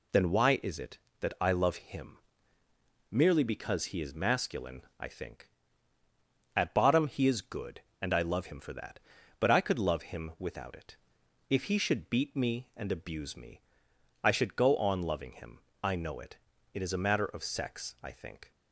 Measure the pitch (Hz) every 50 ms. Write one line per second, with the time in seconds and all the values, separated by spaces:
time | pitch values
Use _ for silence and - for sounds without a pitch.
0 | _ _ - 101 92 85 87 107 120 135 139 - - 101 76 71 64 - - _
1 | _ _ _ _ - 85 - _ 90 92 92 90 90 90 85 - - - - 87
2 | 65 - 69 - _ _ _ _ _ _ _ _ _ _ _ _ _ _ _ _
3 | _ _ 101 117 151 185 175 160 135 110 107 - - - 104 85 - - - 87
4 | 76 69 69 78 90 107 127 127 - - - 69 64 64 65 64 - - _ _
5 | - 64 - - 65 57 57 _ - _ _ _ _ _ _ _ _ _ _ _
6 | _ _ _ _ _ _ _ _ _ _ _ 101 90 - _ 110 107 135 151 160
7 | 156 143 - - 131 135 131 104 - _ - 73 64 62 - - _ _ _ _
8 | 95 92 90 85 87 85 87 92 92 - 76 69 - - 69 64 - - - -
9 | _ - - - - _ _ _ 110 101 117 175 - - 180 131 101 90 82 82
10 | - - - 85 80 80 80 _ 90 87 - 71 62 60 - 80 - - - _
11 | _ _ _ _ _ _ _ _ _ _ 135 131 - - 202 202 - - 151 107
12 | 80 _ 117 120 147 - _ 139 123 120 117 120 127 _ _ - 110 95 92 80
13 | - 85 80 78 71 67 - 62 60 55 - - _ _ _ _ _ _ _ _
14 | _ _ _ _ - 110 104 - 123 98 - - 123 135 139 - - 101 98 92
15 | 87 82 76 67 65 65 - - 55 58 58 - _ _ _ _ - 98 95 87
16 | 82 80 71 60 - - - - _ _ _ _ _ _ _ 98 95 87 92 92
17 | 95 101 104 104 104 - - - - - - - - - _ - - - - _
18 | - 69 - - - 55 - - - _ _ _ _ _